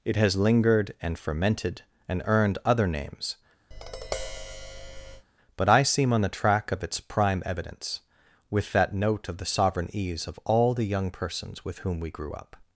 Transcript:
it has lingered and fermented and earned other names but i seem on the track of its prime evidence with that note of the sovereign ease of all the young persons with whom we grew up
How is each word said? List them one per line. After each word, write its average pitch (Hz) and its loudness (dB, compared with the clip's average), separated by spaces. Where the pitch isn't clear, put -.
it 107 0
has 104 4
lingered 110 4
and 85 -4
fermented 87 -2
and 113 -4
earned 107 2
other 117 4
names - -6
but 95 2
i 120 8
seem 135 2
on 113 4
the 98 2
track 104 0
of 92 -4
its - -8
prime 98 0
evidence - -8
with 104 0
that 95 4
note 104 0
of 90 -6
the 92 -8
sovereign 92 2
ease 90 -4
of - -10
all 117 4
the 117 0
young 98 0
persons 90 -8
with - -8
whom 87 -2
we 80 -4
grew 73 -8
up - -14